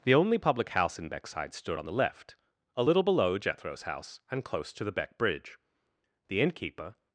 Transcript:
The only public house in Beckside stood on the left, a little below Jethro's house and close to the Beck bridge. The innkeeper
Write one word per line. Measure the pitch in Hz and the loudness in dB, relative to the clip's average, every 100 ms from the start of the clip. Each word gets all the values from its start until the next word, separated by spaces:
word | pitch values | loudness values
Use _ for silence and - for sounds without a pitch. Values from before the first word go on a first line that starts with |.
The | 127 | 6
only | 135 202 226 | 6 6 2
public | 165 117 113 | 2 0 0
house | 95 85 - | 2 2 0
in | 80 | -8
Beckside | 71 - 78 71 | -8 -8 -8 -8
stood | - - 82 | -8 -6 -6
on | 78 | -4
the | |
left, | 107 123 - - - _ _ _ - | 0 -2 -2 -20 -20 _ _ _ 0
a | |
little | 127 175 | 4 4
below | 190 180 92 95 | 4 4 2 2
Jethro's | 92 78 78 71 | -2 -4 -8 -8
house | - 71 - - _ | -8 -8 -10 -20 _
and | 131 | -6
close | - 85 73 | -4 -6 -6
to | - | -6
the | 104 | -4
Beck | 90 76 - | -2 -6 -2
bridge. | 113 73 - - _ _ _ _ _ _ _ | -2 -2 -8 -20 _ _ _ _ _ _ _
The | 95 | 0
innkeeper | 156 170 82 - 80 - _ | 0 -2 -10 -10 -14 -14 _